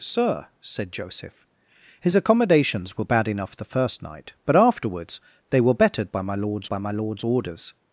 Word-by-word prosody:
"Sir," 235 0 0
said - - -5
Joseph, - - -7 0.5
"his 180 +2 +2
accommodations 160 - +4
were 110 - -3
bad 115 -1 +2
enough 100 -3 -5
the 105 - -10
first 130 -3 -1
night; - - -15
but, 145 - +3
afterwards, 115 - +3 0.3
they 135 - +4
were 125 +1 +5
bettered 185 - +2
by 95 - -4
my 100 +1 -5
lord's 105 +1 -4
by 100 - -4
my 105 +1 -5
lord's 110 +1 -5
orders." 115 -8 -2
110 Hz, 175 wpm, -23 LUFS, 100-145 Hz, 0.5 s, were